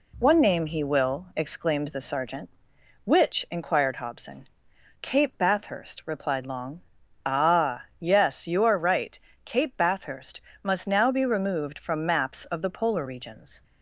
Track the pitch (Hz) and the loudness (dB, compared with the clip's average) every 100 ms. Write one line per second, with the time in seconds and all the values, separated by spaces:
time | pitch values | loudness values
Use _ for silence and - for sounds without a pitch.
0 | _ - 247 330 233 170 156 160 143 143 | _ 2 6 6 6 4 0 -2 0 2
1 | 131 143 185 - 151 - 165 147 147 143 | 2 -2 -6 -4 -4 -2 0 0 -2 -4
2 | - 143 127 139 - _ _ _ _ _ | -4 -4 -6 -10 -12 _ _ _ _ _
3 | - 339 - - - 170 - 156 135 127 | 2 4 4 0 -4 -8 0 2 2 -2
4 | 120 - - 135 - _ _ _ - _ | -10 -10 -14 -14 -20 _ _ _ -20 _
5 | - 269 285 _ 180 208 - - - - | -2 2 0 _ 2 2 -2 -12 -12 -12
6 | - 156 - 135 127 131 127 170 _ _ | -8 -6 -2 -4 -4 -8 -8 -12 _ _
7 | _ _ 139 135 160 175 147 123 - _ | _ _ -2 2 4 4 2 -2 -12 _
8 | 165 202 190 - - 175 226 196 170 170 | 2 4 4 0 -2 2 2 2 2 0
9 | 107 - _ _ - 233 285 - 175 190 | -2 -12 _ _ -4 -2 -2 0 0 0
10 | - 135 - - - - 196 185 - 196 | -6 -12 -12 -16 -18 -8 -2 -2 0 2
11 | 240 262 262 208 196 175 147 147 - 156 | 2 2 0 0 0 -2 -4 -8 -6 -2
12 | 160 165 131 - - 165 185 - 226 202 | 0 0 -2 -6 -6 -4 -4 -2 -2 -2
13 | 131 127 117 104 - - _ _ | -4 -10 -12 -14 -16 -16 _ _